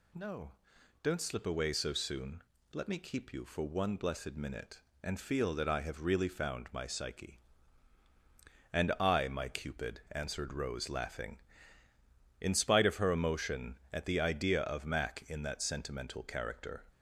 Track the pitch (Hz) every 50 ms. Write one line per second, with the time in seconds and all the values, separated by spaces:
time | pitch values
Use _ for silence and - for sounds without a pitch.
0 | _ _ - 170 196 208 185 120 78 69 - _ _ _ _ - - - _ _
1 | - 147 170 175 - - - 110 - 95 85 80 78 76 73 - - 76 71 -
2 | - - 73 65 65 67 78 85 - _ _ _ _ _ - 151 - - 190 165
3 | - - - 127 127 - - 131 120 - - - 78 73 78 92 98 101 101 95
4 | - 87 80 - - 78 73 73 73 69 65 57 - - - - _ _ _ _
5 | - 92 95 90 - - 139 135 120 90 78 76 78 76 78 73 69 80 76 78
6 | 76 87 95 90 92 90 - - 76 71 64 60 60 - - 64 62 - - -
7 | 69 64 - - - - - - _ - - - - - - - - _ - _
8 | _ - _ - _ - - - - - - - - _ - 85 87 85 - -
9 | 95 95 90 76 67 67 67 67 65 65 - - - 71 - - 65 58 58 -
10 | - - - 73 73 71 - - 71 65 67 71 69 64 58 62 - - 69 65
11 | 60 - - - 58 52 - - - - - - - - - - - - _ _
12 | _ - - - - - _ - - 92 95 - - - 110 107 107 101 - -
13 | 104 92 87 82 82 82 80 76 - - 71 64 62 60 64 - - - - 85
14 | - - 90 85 78 82 80 73 92 95 92 80 - - - 73 69 78 78 78
15 | 71 - - - - - 80 76 73 71 65 - - - 78 71 69 - 71 67
16 | 65 64 - 65 - - - 65 58 58 58 - - - - - - - _ _